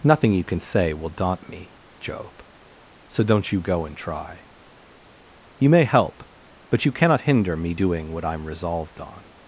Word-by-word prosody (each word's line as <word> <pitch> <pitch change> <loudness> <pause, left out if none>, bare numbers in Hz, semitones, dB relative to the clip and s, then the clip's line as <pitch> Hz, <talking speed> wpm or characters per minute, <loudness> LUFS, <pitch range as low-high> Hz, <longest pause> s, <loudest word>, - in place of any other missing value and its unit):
Nothing 145 -8 +5
you 90 -2 +1
can 85 +1 -4
say 85 -1 +1
will 80 +1 -8
daunt 90 +2 -3
me, - - -17 0.2
Job, - - -11 0.6
so - - -1
don't 105 -2 +2
you 100 -2 0
go 85 -2 -2
and 75 -1 -13
try. - - -10 1.1
You 140 - +5
may 170 +1 +8
help, 125 - +2 0.5
but - - +2
you 145 - +4
cannot 155 +1 +4
hinder 110 - +2
me 85 +1 -4
doing 85 -3 -2
what 85 0 -7
I'm 80 -1 -5
resolved 80 0 -7
on." - - -17
90 Hz, 170 wpm, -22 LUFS, 80-115 Hz, 1.1 s, may